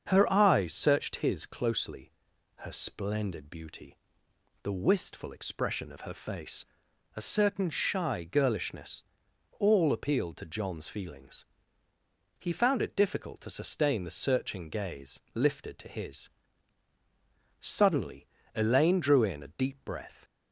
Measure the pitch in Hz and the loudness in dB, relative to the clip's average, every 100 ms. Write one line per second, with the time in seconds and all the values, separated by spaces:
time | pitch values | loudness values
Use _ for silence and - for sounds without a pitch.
0 | - 185 208 190 208 123 90 - - 143 | 4 4 6 6 6 6 2 2 4 4
1 | - - 143 87 - - 120 113 - 71 | 0 -2 0 0 -6 -2 0 0 -4 -8
2 | - _ _ _ _ - 87 - - - | -14 _ _ _ _ -14 -10 -4 -6 -4
3 | 101 107 104 82 73 82 80 - 69 _ | -2 -2 -2 -4 -10 -10 -10 -12 -16 _
4 | _ _ _ _ _ _ 101 95 107 196 | _ _ _ _ _ _ -6 0 2 2
5 | - - 73 65 - - 117 - 76 71 | 0 -8 -12 -8 -10 -2 -2 -2 -8 -10
6 | - 87 - 95 78 - - _ _ _ | -10 -10 -8 -8 -8 -12 -14 _ _ _
7 | _ - - - 208 - 180 - - 190 | _ -6 -2 2 2 2 -2 0 -2 0
8 | 165 101 85 143 135 104 - 78 76 - | -2 -2 0 2 2 0 -4 -8 -12 -14
9 | _ _ _ _ _ _ 208 214 160 117 | _ _ _ _ _ _ 4 6 4 2
10 | - 143 87 80 82 107 98 82 - 107 | 0 0 -2 -6 -8 -4 -2 -4 -6 -6
11 | 90 69 65 - - _ _ _ _ _ | -6 -10 -14 -18 -18 _ _ _ _ _
12 | _ _ _ _ 175 170 247 262 117 - | _ _ _ _ -6 2 2 2 0 2
13 | 196 - 80 - - - - - 147 113 | 2 0 -8 -12 -8 -4 -2 2 2 2
14 | 87 - - 127 - 95 82 107 98 71 | -2 0 2 2 0 -8 -6 -4 -4 -6
15 | 67 - _ 113 139 - 76 69 - 113 | -12 -16 _ 0 0 0 -12 -12 -10 -8
16 | 87 - - _ _ _ _ _ _ _ | -8 -10 -16 _ _ _ _ _ _ _
17 | _ _ _ _ _ _ - - 202 156 | _ _ _ _ _ _ -2 4 4 4
18 | 78 69 _ _ _ 110 110 127 160 190 | -2 -10 _ _ _ 0 4 6 6 4
19 | 139 139 107 73 73 - 135 139 - 85 | 6 6 4 0 -10 -4 -4 -2 -8 -8
20 | - - - _ _ | -8 -20 -20 _ _